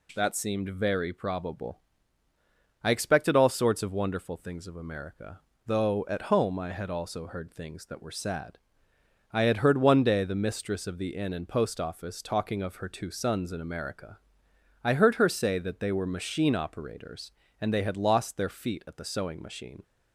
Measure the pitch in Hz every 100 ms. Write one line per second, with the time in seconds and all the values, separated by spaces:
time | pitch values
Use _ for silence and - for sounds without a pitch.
0 | _ - 104 - 107 98 95 95 104 95
1 | 87 87 101 92 85 80 60 - _ _
2 | _ _ _ _ _ _ _ _ 107 117
3 | - 151 165 139 131 - 120 107 101 95
4 | 98 92 - 85 90 87 90 85 82 76
5 | 73 - 52 - _ _ - 110 107 101
6 | - 101 - 180 107 92 90 87 95 87
7 | 85 87 80 92 82 - 80 78 - -
8 | 78 - 104 85 - _ _ _ _ _
9 | _ _ _ 113 117 107 143 139 135 135
10 | 120 101 95 95 107 - - 98 - 87
11 | 92 90 98 87 87 120 110 - 82 -
12 | 87 - - 107 - 104 95 - 92 -
13 | 92 - 123 104 90 87 82 85 71 -
14 | 55 - _ _ _ _ _ _ 120 135
15 | 220 226 190 - 110 92 90 90 101 95
16 | 92 90 - - 156 107 76 - 71 57
17 | - - - _ _ _ 107 107 101 98
18 | 104 113 - - 95 - 123 95 - -
19 | - - 92 80 85 - 62 71 - _
20 | _